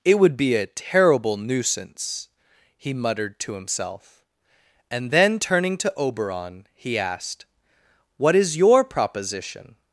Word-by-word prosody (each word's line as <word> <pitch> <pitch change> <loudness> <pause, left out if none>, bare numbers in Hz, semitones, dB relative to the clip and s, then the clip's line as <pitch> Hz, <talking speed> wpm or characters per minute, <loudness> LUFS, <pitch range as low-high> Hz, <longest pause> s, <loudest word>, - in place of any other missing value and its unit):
"It 190 - +6
would 185 -7 +5
be 130 -2 +1
a 100 - 0
terrible 130 - +2
nuisance," 120 0 -4 0.5
he 140 - -7
muttered 110 -4 -4
to 110 - -6
himself, 95 -1 -7 0.7
and 120 0 -6
then 195 - +5
turning 185 -1 0
to 195 -1 -1
Oberon 100 -8 -6
he 120 -3 -5
asked: 90 0 -6 0.7
"What 155 +4 +3
is 185 -6 +3
your 240 +9 +7
proposition?" 100 - -6
125 Hz, 125 wpm, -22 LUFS, -, 0.7 s, your